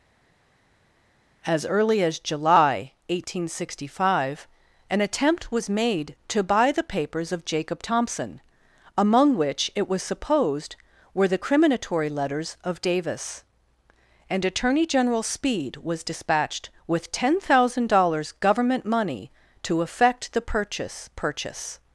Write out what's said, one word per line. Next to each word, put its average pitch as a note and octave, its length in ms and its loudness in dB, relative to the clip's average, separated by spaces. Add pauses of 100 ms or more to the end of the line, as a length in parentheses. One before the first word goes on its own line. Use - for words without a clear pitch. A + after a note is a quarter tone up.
(1400)
As E3 200 0
early G#3+ 400 2
as D#3+ 160 -2
July, D3 720 4 (160)
eighteen F3 400 -4
sixty - 500 -10
five, D#3+ 500 0 (420)
an G3+ 120 0
attempt C#4+ 500 0
was A3+ 180 -2
made G3+ 460 -2 (140)
to G#3+ 120 0
buy G#3+ 300 4
the D#4+ 140 -2
papers E3 480 -4
of E3+ 120 -6
Jacob D#3+ 380 -4
Thompson, A3 580 -2 (560)
among A#3 400 6
which D3 380 0
it G#3 140 0
was F#3 160 -2
supposed F#3+ 720 -2 (360)
were F#3+ 140 2
the F#3 160 0
criminatory A#3+ 680 2
letters D3 520 -4
of F3+ 180 -4
Davis; F3 600 -4 (880)
and F#3 160 -2
Attorney B3+ 400 2
General B3 380 0
Speed F3+ 540 -4
was E3 260 -6
dispatched - 680 -2 (160)
with D#3+ 260 -2
ten D4+ 280 0
thousand B3 500 2
dollars E3+ 440 2
government A#3+ 520 0
money F#3+ 460 -4 (320)
to E3 180 0
effect B3 520 0
the A#3 80 0
purchase - 760 -6
purchase. - 640 -8 (160)